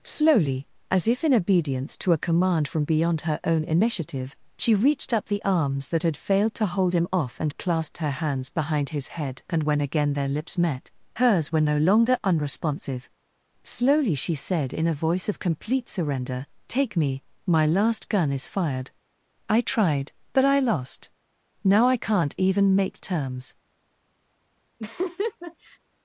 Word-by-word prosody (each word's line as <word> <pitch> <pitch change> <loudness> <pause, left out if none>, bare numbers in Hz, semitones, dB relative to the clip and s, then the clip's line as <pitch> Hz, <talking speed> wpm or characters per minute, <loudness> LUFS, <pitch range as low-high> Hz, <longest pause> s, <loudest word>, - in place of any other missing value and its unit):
Slowly, 170 - +3 0.2
as 185 +1 +3
if 245 +5 +1
in 310 -4 +4
obedience 170 - +1
to 180 - +3
a - - +2
command 170 -1 +1
from 150 0 -2
beyond 160 +1 +1
her 155 -2 -2
own 160 -1 +1
initiative, 160 - -1 0.2
she 230 - +4
reached 260 +5 +2
up 220 - 0
the 205 -1 -2
arms 140 -8 0
that 165 -1 0
had 165 -4 0
failed 200 +5 +1
to 220 - 0
hold 185 -1 0
him 170 0 +2
off 155 -10 -1
and 150 -2 -3
clasped 165 -3 -2
her 155 -3 -2
hands 140 -3 -3
behind 150 -2 -1
his 145 -4 -2
head 140 -5 -6
and 165 -3 0
when 150 -1 +1
again 145 0 0
their 140 -1 -2
lips 150 +6 -3
met 160 -7 -1 0.2
hers 205 -11 +3
were 160 - +2
no 150 -1 +2
longer 220 +11 +4
unresponsive. 145 -6 -1 0.5
Slowly 260 - +2
she 160 +5 0
said 145 -2 -1
in 160 +1 -1
a 160 -1 -2
voice 175 +4 +1
of 210 - -2
complete 220 - -2
surrender, 135 -6 -2 0.2
"Take 250 -6 -1
me 135 -4 0 0.2
my 160 -4 +3
last 210 +8 +2
gun 170 -9 +1
is 135 -1 -1
fired. 140 -9 -3 0.6
I 220 +2 +4
tried 165 - 0 0.2
but 265 0 +4
I 275 0 +4
lost 210 - -2 0.5
Now 205 +5 +5
I 255 0 +3
can't 180 -10 0
even 190 +1 +3
make 195 -1 0
terms." 130 -8 -4
165 Hz, 160 wpm, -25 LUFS, 145-200 Hz, 0.6 s, Now